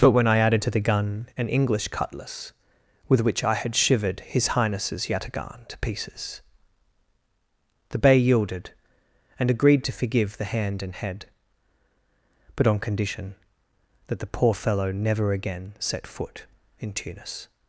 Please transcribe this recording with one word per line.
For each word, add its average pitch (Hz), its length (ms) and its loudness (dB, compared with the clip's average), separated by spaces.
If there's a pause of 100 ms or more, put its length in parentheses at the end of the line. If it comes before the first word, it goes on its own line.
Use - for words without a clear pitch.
But 127 160 8
when 120 80 4
I 110 140 6
added 110 240 4
to 117 100 -2
the 113 80 0
gun 104 560 0
an 117 140 -4
English 123 400 0
cutlass - 640 -10 (560)
with 131 100 6
which 110 240 0
I 110 100 2
had 113 220 -4
shivered 104 460 2
his - 340 -2
highness's 104 520 -2
yataghan - 600 -6
to - 120 -14
pieces, - 600 -6 (1500)
the - 80 -6
Bey 135 200 6
yielded, 113 520 2 (680)
and 127 140 2
agreed 139 320 6
to - 160 -6
forgive 113 380 0
the 104 100 -6
hand 101 340 -2
and 92 140 -8
head, 101 300 -8 (1300)
but 113 120 2
on 107 120 2
condition 98 560 -4 (720)
that 110 120 -4
the - 140 -8
poor 117 200 4
fellow 98 400 -2
never 104 400 0
again 95 460 -6
set - 280 -6
foot - 380 -10 (340)
in 104 140 -8
Tunis. - 560 -12 (200)